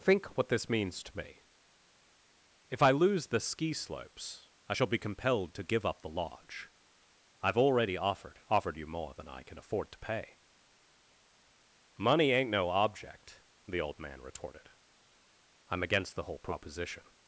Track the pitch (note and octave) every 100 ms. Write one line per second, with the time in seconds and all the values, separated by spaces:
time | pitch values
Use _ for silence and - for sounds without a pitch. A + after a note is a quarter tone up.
0 | - G3 - - B2 A#2+ - A2+ G2 -
1 | - - - - _ _ _ _ _ _
2 | _ _ _ _ _ _ _ C3 C#3 C#3
3 | F#3 G3 - A2+ - - D#3+ D3 - C2+
4 | - - - - - _ - G2+ B2 A2+
5 | G#2 G2 B2+ A#2+ F2 - F2 A2+ F#2+ -
6 | D#2+ E2+ E2 - - - - _ _ _
7 | _ _ _ _ F#2+ G2+ C#3 B2+ A2 F2+
8 | F#2+ F#2+ D#2 - - G#2 F#2 D#2+ D2+ E2
9 | D2+ D2 D2 C2 - - - G#2 D#2+ -
10 | - A2 - - _ _ _ _ _ _
11 | _ _ _ _ _ _ _ _ _ -
12 | G#2 D#3+ C#3+ B2+ C3 G#2 F2+ F#2 G#2+ G2+
13 | - - - - _ _ - F2+ D2 -
14 | D2 C2+ C2 - - - - _ _ _
15 | _ _ _ _ _ _ _ F2+ F2+ G2
16 | F2+ - E2 D2+ - D#2+ - D2+ E2+ -
17 | - _